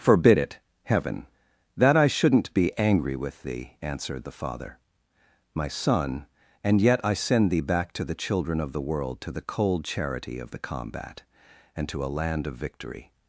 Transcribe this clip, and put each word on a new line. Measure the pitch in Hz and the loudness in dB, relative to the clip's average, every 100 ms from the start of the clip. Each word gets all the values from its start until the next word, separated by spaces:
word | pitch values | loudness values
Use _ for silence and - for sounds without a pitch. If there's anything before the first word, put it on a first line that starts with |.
"Forbid | - 101 113 90 | 6 8 8 6
it, | 69 - _ _ | 2 -10 _ _
Heaven, | - 104 69 50 - _ _ _ _ - | -2 0 0 -8 -10 _ _ _ _ 2
that | 131 156 | 4 6
I | 147 | 4
shouldn't | - 156 123 - | 4 4 4 4
be | - 85 - | 2 2 2
angry | 107 98 67 65 | 4 4 2 -4
with | 69 - | -6 -8
thee," | 67 62 65 _ | -8 -8 -10 _
answered | 76 69 - 65 | -8 -8 -8 -8
the | 69 | -10
father, | - 69 60 57 - _ _ _ _ _ _ _ | -8 -8 -8 -12 -16 _ _ _ _ _ _ _
"my | 78 73 | -6 -6
son, | - - 107 69 69 - _ _ _ | -4 0 0 0 -6 -10 _ _ _
and | 104 104 | 2 4
yet | 110 127 | 4 2
I | 104 | -2
send | 101 - 120 101 | -4 0 2 4
thee | 85 | 2
back | 71 87 87 | 0 -2 -2
to | - 76 | -8 -6
the | |
children | 80 - 98 76 80 | -6 -2 -2 0 -2
of | 73 | -2
the | 73 | -6
world | 69 78 65 64 | -4 -4 -4 -8
to | - | -10
the | 71 | -10
cold | - - 101 90 | -8 -2 0 0
charity | 80 - 73 64 - 62 | -4 -6 -4 -6 -8 -10
of | 60 | -10
the | - | -12
combat, | - 65 57 - - - _ _ _ - _ - | -8 -8 -8 -10 -12 -16 _ _ _ -20 _ -8
and | 73 | -6
to | 71 | -4
a | 69 | -4
land | 73 80 80 73 | -2 -2 -2 -4
of | 62 | -6
victory. | 71 _ 57 - - _ | -10 _ -14 -14 -16 _